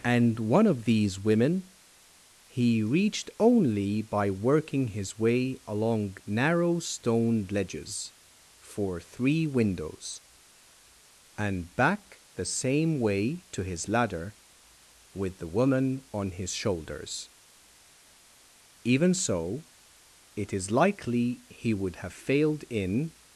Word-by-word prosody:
And 120 Hz, -1 st, +4 dB
one 120 Hz, -, +5 dB
of 135 Hz, -, +2 dB
these 105 Hz, -5 st, +2 dB
women 120 Hz, -, +2 dB, 0.8 s
he 120 Hz, -3 st, +2 dB
reached 180 Hz, -, +1 dB
only 115 Hz, -, +4 dB
by 105 Hz, -2 st, -1 dB
working 135 Hz, +6 st, +1 dB
his 100 Hz, -1 st, -7 dB
way 125 Hz, +3 st, +1 dB
along 105 Hz, -2 st, -2 dB
narrow 170 Hz, +10 st, +2 dB
stone 115 Hz, -, 0 dB
ledges 100 Hz, -3 st, -5 dB, 0.5 s
for 95 Hz, -4 st, -5 dB
three 145 Hz, -, 0 dB
windows, 105 Hz, -, -2 dB, 1.2 s
and 95 Hz, -4 st, -4 dB
back 200 Hz, +3 st, +1 dB, 0.2 s
the -, -, -5 dB
same 140 Hz, -, +1 dB
way 110 Hz, -, 0 dB
to -, -, -4 dB
his 90 Hz, -2 st, -5 dB
ladder 105 Hz, -4 st, -1 dB, 0.8 s
with 95 Hz, 0 st, -5 dB
the 85 Hz, -, -10 dB
woman 130 Hz, +7 st, +2 dB
on 100 Hz, -2 st, -3 dB
his 95 Hz, 0 st, -6 dB
shoulders. 85 Hz, -3 st, -5 dB, 1.5 s
Even 135 Hz, +10 st, +5 dB
so 95 Hz, -, -1 dB, 0.7 s
it 100 Hz, -1 st, -6 dB
is 100 Hz, 0 st, -3 dB
likely 120 Hz, -, +2 dB
he 115 Hz, -2 st, -3 dB
would 95 Hz, -3 st, -4 dB
have 90 Hz, -2 st, -10 dB
failed 150 Hz, -, +1 dB
in 115 Hz, -, -2 dB
115 Hz, 110 wpm, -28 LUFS, 100-135 Hz, 1.5 s, one